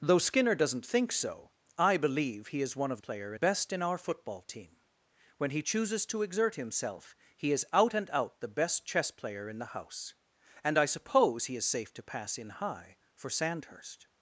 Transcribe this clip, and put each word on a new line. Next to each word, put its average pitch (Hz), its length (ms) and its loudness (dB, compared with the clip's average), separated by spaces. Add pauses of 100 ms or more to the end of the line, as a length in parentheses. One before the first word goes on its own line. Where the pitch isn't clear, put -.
Though 175 140 8
Skinner 240 380 4
doesn't 131 280 2
think 240 280 2
so, - 400 -4 (260)
I 190 180 6
believe 139 520 0
he 143 160 -2
is 127 120 -4
one 135 160 -2
of 120 100 -6
player 104 380 -8
best 180 400 0
in 185 100 -4
our 175 140 0
football 110 440 -6
team; 95 360 -16 (600)
when 139 140 0
he 151 100 -2
chooses 220 440 0
to 220 160 -4
exert 208 340 0
himself 113 580 -6 (220)
he 143 160 0
is 139 220 2
out 214 200 6
and 208 180 -2
out 127 280 -2
the 120 80 -6
best 147 380 -2
chess - 260 -2
player 104 380 -8
in 110 100 -8
the 117 60 -6 (100)
house; - 380 -10 (500)
and 151 140 4
I 151 80 6
suppose 143 600 4
he 127 120 -6
is 110 80 -4
safe 113 300 -2
to - 60 -10
pass - 360 -8
in 107 140 -10
high 107 480 -8 (140)
for - 160 -10
Sandhurst." - 800 -6 (140)